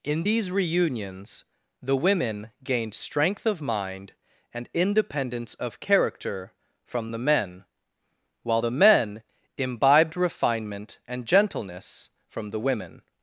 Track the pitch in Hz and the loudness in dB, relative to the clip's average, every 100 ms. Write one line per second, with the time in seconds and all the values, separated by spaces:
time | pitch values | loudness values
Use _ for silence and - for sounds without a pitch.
0 | 139 156 175 226 190 185 175 170 170 123 | -2 -2 0 0 0 -2 0 2 2 0
1 | 98 92 101 - - _ _ _ 127 135 | -6 -8 -10 -10 -12 _ _ _ -2 2
2 | 170 196 120 104 110 _ 127 120 113 - | 2 2 0 -4 -10 _ -4 -2 -2 -2
3 | - 147 160 202 226 180 139 107 95 95 | -2 0 0 0 -4 -2 -2 -2 -4 -8
4 | 98 _ _ _ _ 120 120 165 190 208 | -12 _ _ _ _ -10 -4 0 2 2
5 | 214 147 131 120 117 - 120 - - 196 | 0 -4 -2 -4 -4 -4 -4 -6 0 2
6 | 123 - 113 98 92 _ _ _ _ 123 | 2 -2 -6 -6 -8 _ _ _ _ -6
7 | 113 117 131 143 95 92 - _ _ _ | -4 -2 2 2 0 -10 -20 _ _ _
8 | _ _ _ _ 117 113 117 131 202 175 | _ _ _ _ 0 2 2 4 6 6
9 | 107 104 _ _ _ - 131 117 139 151 | 2 -8 _ _ _ -4 -4 2 6 6
10 | 165 175 180 - 123 113 107 101 107 - | 4 0 -2 0 0 0 -4 -8 -10 -14
11 | - 127 117 185 208 131 98 90 - - | -8 -8 4 4 4 -2 -6 -6 -4 -4
12 | - _ _ 117 107 110 127 120 87 95 | -6 _ _ -8 -4 -2 0 0 -4 -14
13 | _ _ | _ _